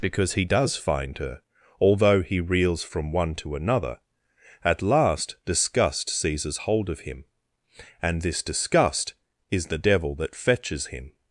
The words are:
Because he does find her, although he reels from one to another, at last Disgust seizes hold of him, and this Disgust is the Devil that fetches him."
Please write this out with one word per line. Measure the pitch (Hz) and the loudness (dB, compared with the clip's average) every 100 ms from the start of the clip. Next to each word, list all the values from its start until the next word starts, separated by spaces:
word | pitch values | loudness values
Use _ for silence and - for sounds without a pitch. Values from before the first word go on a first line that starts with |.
Because | 95 - 95 | -2 0 0
he | - | 0
does | 90 98 139 | 2 2 2
find | - - 71 67 67 | -2 -2 -2 -4 -8
her, | 69 62 _ _ _ _ | -8 -10 _ _ _ _
although | 95 101 104 101 | 4 6 6 4
he | 90 92 | 2 -2
reels | 87 92 90 82 | 2 2 2 0
from | - 87 76 | -4 -6 -2
one | 85 82 | 0 -2
to | 78 76 | -4 -6
another, | 73 87 127 67 60 _ _ _ _ - - | -4 0 0 -2 -8 _ _ _ _ -20 -4
at | 85 85 | 0 0
last | 95 147 123 78 - - | 2 4 4 0 -4 -8
Disgust | - 85 - 123 90 - - | -4 -2 0 2 2 0 -6
seizes | - 85 76 78 | -2 -2 -2 -4
hold | - - 110 92 | -6 0 0 0
of | 78 | -6
him, | - 65 - _ _ _ _ - - _ | -10 -12 -16 _ _ _ _ -20 -20 _
and | 82 85 | -2 0
this | 85 78 | -2 -4
Disgust | - - - 170 101 - - - _ _ _ | -6 -6 2 4 4 0 -8 -12 _ _ _
is | 95 82 | -4 -2
the | 80 | 0
Devil | 104 98 76 71 | 2 2 2 -4
that | 80 | -6
fetches | - - 123 - 76 - | -2 0 0 -2 -8 -8
him." | 62 67 _ _ | -10 -14 _ _